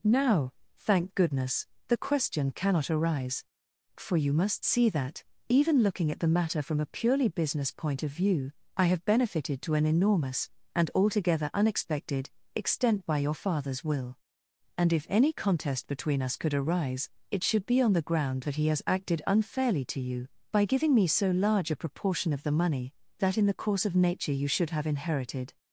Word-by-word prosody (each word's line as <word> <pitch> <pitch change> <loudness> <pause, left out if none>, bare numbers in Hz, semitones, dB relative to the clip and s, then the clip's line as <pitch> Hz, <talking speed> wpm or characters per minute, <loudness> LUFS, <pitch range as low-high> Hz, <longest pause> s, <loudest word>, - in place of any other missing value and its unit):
Now, 215 - +3 0.3
thank 190 -2 +1
goodness, 135 -8 0 0.2
the 240 - +3
question 245 - 0
cannot 175 0 0
arise; 155 -5 -1 0.5
for 175 - -2
you 145 -2 +1
must 185 +7 +1
see 240 -2 +4
that, 150 -6 -4 0.2
even 280 +1 +5
looking 180 -6 0
at 150 - -5
the 165 -1 +3
matter 165 -3 0
from 150 +1 -2
a 150 - -4
purely 255 +2 +2
business 150 -7 -1
point 145 -4 -4
of 150 - -2
view, 150 -3 -1 0.2
I 185 - +4
have 175 -1 +1
benefited 195 - 0
to 155 - -1
an 150 0 +3
enormous 160 -5 +1 0.2
and 170 -2 +2
altogether 180 -7 +2
unexpected 155 -9 -1 0.3
extent 220 -6 +1
by 155 -2 0
your 145 +1 0
father's 145 -7 -3
will, 135 -5 -3 0.6
and 175 -1 +3
if 155 -2 0
any 255 +10 +4
contest 160 - -2
between 140 0 -1
us 130 0 -2
could 155 -3 -2
arise 140 -2 -1 0.2
it 195 -2 -3
should 215 -3 +2
be 250 +3 +3
on 235 -4 +4
the 170 -5 +1
ground 140 -6 -1
that 145 -1 -3
he 155 0 +1
has 155 -1 +1
acted 185 -4 0
unfairly 215 - +1
to 130 - -5
you 125 0 -5 0.2
by 210 -1 +4
giving 265 +6 +3
me 205 -6 +5
so 190 +4 +3
large 190 -2 +1
a 155 - -4
proportion 170 +2 -2
of 140 -1 -3
the 150 0 0
money 145 -6 0 0.2
that, 190 +1 0
in 210 -2 +4
the 200 - 0
course 205 -1 0
of 185 -3 0
nature, 175 -4 +2
you 140 +1 -1
should 155 +3 +1
have 155 -2 -3
inherited. 140 -4 -3
165 Hz, 185 wpm, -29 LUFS, 145-200 Hz, 0.6 s, even